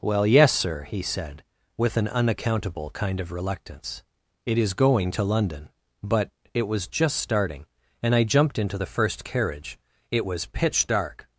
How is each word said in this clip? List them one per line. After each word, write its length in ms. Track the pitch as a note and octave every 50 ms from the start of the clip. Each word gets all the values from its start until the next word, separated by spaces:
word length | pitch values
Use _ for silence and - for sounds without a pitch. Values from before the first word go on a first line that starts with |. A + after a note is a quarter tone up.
| -
"Well 220 | G#2 G#2 G2+ G#2
yes, 260 | G#2+ A#2+ C#3+ D3+ C3+
sir," 340 | - - - F2+ D#2+ D2 C#2+
he 180 | - - G2 -
said, 400 | - - F#2+ E2 D2+ C#2+ D2 _ _ _ _ _ _ _
with 180 | - A#2 A#2 -
an 120 | A#2 G#2
unaccountable 840 | G#2+ - B2 A#2+ A#2 G#2 - - A#2 A2+ G#2+ - G2 E2+ D#2+ D2+ D2+
kind 300 | - - G#2+ F#2+ F#2+ F#2
of 120 | F2+ E2+
reluctance. 680 | F2+ F2 F#2 F#2+ F#2+ - _ - D2 C#2+ - - - - _ _ _ _ _ _ _ _ _
"It 100 | B2 A2+
is 160 | A2+ A2+ G2 F#2+
going 380 | - C3+ C3+ C3 G#2+ F#2 F#2
to 120 | - - G2+
London; 460 | G2 G#2+ A2+ G#2+ F2+ D2+ D2 D2 - _ _ _ _ _ _
but" 300 | - G2+ A2+ A2 G2+ - _ _ _ _ _
It 120 | A#2+ A2+
was 200 | G2+ A2 G#2 -
just 300 | - - - D#3+ D3+ -
starting, 500 | - - - A2+ G#2 G2+ E2+ D2 C#2 D2 _ _ _ _ _ _ _
and 140 | - A#2 A#2+
I 80 | A#2+ A#2
jumped 340 | G#2+ B2 C#3 D#3 D3 -
into 220 | - G#2 G2 -
the 100 | F#2 F#2
first 380 | - - - A2+ G#2+ - - -
carriage; 520 | - - B2+ A2+ E2+ D2 D2 D2 - - _ _ _ _ _ _ _
it 120 | A#2 A#2
was 260 | G2+ F#2+ F2+ E2+ -
pitch 420 | - - - E3 D#3+ - - - -
dark. 400 | A2+ G#2 F2 D2 - - - _ _